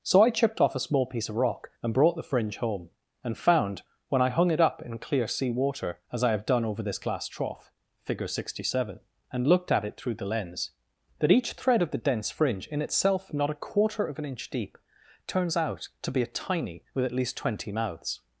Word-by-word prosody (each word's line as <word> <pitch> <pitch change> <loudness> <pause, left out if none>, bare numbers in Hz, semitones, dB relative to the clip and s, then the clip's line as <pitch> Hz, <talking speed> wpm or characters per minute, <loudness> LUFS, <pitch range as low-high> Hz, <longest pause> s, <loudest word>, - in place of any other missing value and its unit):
So 195 +3 +8
I 235 - +6
chipped 225 -1 +2
off - - +5
a 130 - -1
small 135 -3 +2
piece 120 -3 -4
of 110 - -6
rock 120 -3 0
and 115 -1 0
brought 155 +7 +6
the 165 - -6
fringe 110 -6 -1
home, 100 -8 -3 0.3
and 120 -3 -3
found, 100 - +3 0.3
when 130 -2 +3
I 125 - +5
hung 170 +7 +3
it 160 - +1
up 165 - +4
in 115 -1 -7
clear 125 -2 0
sea 130 +2 0
water 130 -8 -2
as 120 0 -2
I 125 - +5
have 105 -1 -1
done 120 -3 +3
over 110 0 -3
this 105 -2 -3
glass - - -3
trough - - -6 0.3
(Figure - - -3
sixty - - -4
seven) 125 -7 -1 0.3
and 125 +1 -1
looked 180 +2 +5
at 105 - +3
it 105 - -7
through 120 -3 -3
the 100 - -7
lens, 100 -4 -3 0.5
that 155 +2 +4
each 245 +5 +5
thread 245 -7 +3
of 165 - -3
the - - -2
dense 115 -4 0
fringe, 125 -12 0
in 150 -1 -2
itself 190 +4 +2
not 145 -1 +1
a 150 - -9
quarter 215 0 +1
of 145 - -8
an 150 - -4
inch 130 -5 -7
deep, - - -5 0.5
turns 180 -3 0
out 160 -4 -1
to - - -3
be 130 -2 +1
a - - -4
tiny 130 - -3
with 130 -1 +2
at 125 - -3
least 125 -1 -1
twenty 105 -2 -3
mouths. 110 -5 -3
130 Hz, 230 wpm, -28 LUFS, 115-160 Hz, 0.5 s, So